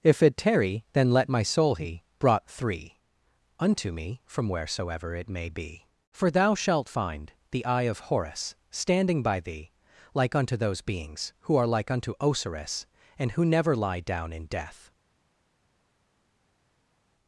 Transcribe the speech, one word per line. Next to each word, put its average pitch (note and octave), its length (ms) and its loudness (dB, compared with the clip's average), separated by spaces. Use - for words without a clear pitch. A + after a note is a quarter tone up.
If E3 200 6
[it] D3+ 120 6
tarry, A2+ 480 2
then C3 180 6
let B2+ 180 4
my A#2+ 140 2
soul D3+ 320 2
he, E2+ 280 -8
brought A#2 320 4
"(three) - 500 -6
unto G3 320 2
me E2 340 -6
from A#2 240 -2
wheresoever E2+ 680 -4
it F2 140 -8
may E2+ 200 -6
be, D#2+ 380 -10
for F3+ 200 0
thou G3 240 4
shalt E3 340 0
find D#2 460 -6
"the B2 140 -4
Eye B2 180 0
of A#2 160 -2
Horus - 560 -4
standing F3+ 500 2
by G2+ 200 0
thee D#2+ 300 -12
like B2+ 220 0
unto C3 200 0
those G#2 260 -2
beings D#2 600 -8
who D#3+ 160 2
"are A#2+ 100 4
like A#2 240 0
unto A#2+ 300 -4
Osiris, F2 640 -4
and B2+ 160 -4
who E3+ 100 0
never D#3+ 320 2
lie F#2+ 240 -2
down E2 320 -4
in E2 140 -10
death. - 440 -10